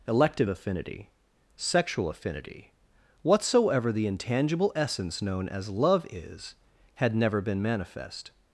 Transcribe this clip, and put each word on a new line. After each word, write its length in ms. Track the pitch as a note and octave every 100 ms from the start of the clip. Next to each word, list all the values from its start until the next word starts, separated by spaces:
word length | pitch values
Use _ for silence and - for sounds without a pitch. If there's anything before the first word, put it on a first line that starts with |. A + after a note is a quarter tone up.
| -
Elective 420 | A#2 D#3 - G#2+
affinity, 640 | F#2 - F2+ - - - _ _ _ _ -
sexual 540 | - - - - E2+
affinity, 640 | - G2+ D2 - - - _ _ _ _ _
whatsoever 720 | C#3+ G#3 - A#3+ G#3+ C3 A#2
the 160 | A2 G#2+
intangible 640 | F#2+ - B2+ D3+ E3+ G3 D#3
essence 460 | D3 - F#2 -
known 280 | G2+ F#2+ F#2
as 180 | G2 G2
love 400 | G2 D#3 F#3+ -
is, 460 | F#2 C#2+ - - - _ _ _ -
had 180 | B2
never 280 | A2 A2+ G#2
been 200 | G#2 G2
manifest. 720 | G#2+ A2+ F2 - - - - _ _